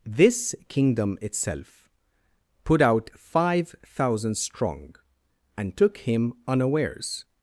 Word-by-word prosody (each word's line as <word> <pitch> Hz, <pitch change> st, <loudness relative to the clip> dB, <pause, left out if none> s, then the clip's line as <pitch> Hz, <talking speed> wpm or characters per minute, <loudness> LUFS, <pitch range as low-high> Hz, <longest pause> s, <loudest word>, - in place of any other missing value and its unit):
This 230 Hz, -, +4 dB
kingdom 115 Hz, -8 st, +1 dB
itself 105 Hz, -1 st, -5 dB, 0.8 s
put 160 Hz, +1 st, +4 dB
out 115 Hz, -5 st, +4 dB
five 175 Hz, 0 st, 0 dB
thousand 115 Hz, -5 st, -1 dB
strong, -, -, -4 dB, 0.6 s
and 100 Hz, -2 st, -7 dB
took 205 Hz, 0 st, +4 dB
him 120 Hz, 0 st, -1 dB
unawares. 130 Hz, +4 st, -1 dB
130 Hz, 95 wpm, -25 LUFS, 110-160 Hz, 0.8 s, This